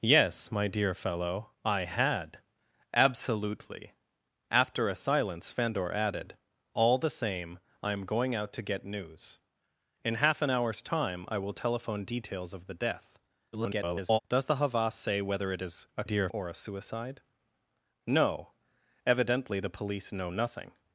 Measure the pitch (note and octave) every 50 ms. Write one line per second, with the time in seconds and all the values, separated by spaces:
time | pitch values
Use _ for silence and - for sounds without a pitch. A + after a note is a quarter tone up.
0 | - A2 C#3 D#3+ A2+ F2 - - - - G#2+ G#2 G#2 G2+ F#2 G#2 G#2 G2 F2+ -
1 | - G2+ F2 F2 F2 F2 F2+ G#2 A2 - _ _ _ A2 G#2 G2 F2+ F2 F#2+ A2+
2 | B2+ D3 C3+ F#2+ E2 D#2 - - _ _ _ _ _ _ _ _ _ _ - A#2
3 | C3 C3+ B2 - - - A#2 G#2 G#2 G#2 G#2+ - - - - - - - _ _
4 | _ _ _ _ _ _ _ _ _ _ - B2 B2+ - - C3 A#2 G2+ F#2 -
5 | - C#3 C#3+ D3+ B2 G2 F2 E2+ - - - - A#2+ A#2 G#2+ G2+ F2+ F2 F2 G#2
6 | G#2+ G#2 F2+ E2+ - - - _ _ _ _ _ _ _ _ A#2+ A2+ A#2 B2+ C3
7 | E3 D3 - - B2 G#2+ F#2+ F2+ F2 E2+ F2 F2+ _ _ _ _ - G#2 G2+ G2+
8 | G2 F#2+ A2 A#2 B2+ C3 B2 G#2+ G#2+ G#2 - - G#2 G#2 G2+ G2 - G2 G#2 G#2
9 | F2+ D#2+ D#2+ D#2 - - - _ _ _ _ _ _ _ _ _ _ _ _ _
10 | _ A2+ A2+ A2 C#3+ D#3 D3+ - D3+ C3+ C3 B2 A#2+ A2+ G#2 - - - - D#3+
11 | C#3 G2 F2+ F2+ - - A2 G2+ G2 G2+ G2+ - - A#2+ A#2+ A#2 - - G#2+ G2+
12 | G2 G2 A#2 B2 A2+ - G2+ F#2 F2+ F2 G2 F2+ F2+ - F2+ E2 A#2+ A#2 F2 -
13 | - _ _ - _ _ _ _ _ _ - G#2+ A2+ G#2 G#2 G#2 G2 F2 F2 F#2
14 | F#2 F2 A2 A2 _ _ B2 C3 C3+ - D3+ C3 D3 C3+ B2 A#2 A2+ A2+ - -
15 | - A#2 G2+ G2+ G2+ G2 G2+ F#2 G2 F#2+ F#2+ E2+ F#2 F2 - - - _ _ -
16 | G#2 - A2 G2+ G2 F#2 - G#2+ F#2 F2 E2+ - - - G2 F#2+ - - - A2+
17 | A#2 B2+ C#3 - _ _ _ _ _ _ _ _ _ _ _ _ _ _ _ _
18 | _ - C3 D#3+ C#3+ G#2 E2 D#2 E2 - _ _ _ _ _ _ _ _ _ _
19 | _ B2 B2 B2 A#2 G2+ B2 C3+ B2+ - G2+ G2 G2+ G2 - - G#2+ G2+ G2+ G2
20 | - - G#2+ F#2+ F#2 F2 F2+ G2+ A#2 A#2+ - - G1+ G1+ _ _ _ _